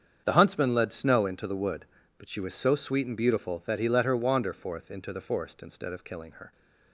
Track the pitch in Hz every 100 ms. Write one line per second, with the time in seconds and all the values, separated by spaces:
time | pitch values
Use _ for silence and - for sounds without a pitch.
0 | _ _ - 143 196 - 131 120 110 -
1 | 135 123 98 92 98 98 98 76 - _
2 | _ _ - - 92 - 127 143 - 135
3 | 127 107 120 110 - 87 - 104 113 123
4 | 120 123 123 131 98 - 95 85 - 101
5 | 98 95 - 107 82 - 87 - 92 90
6 | - 87 80 - - _ _ _ _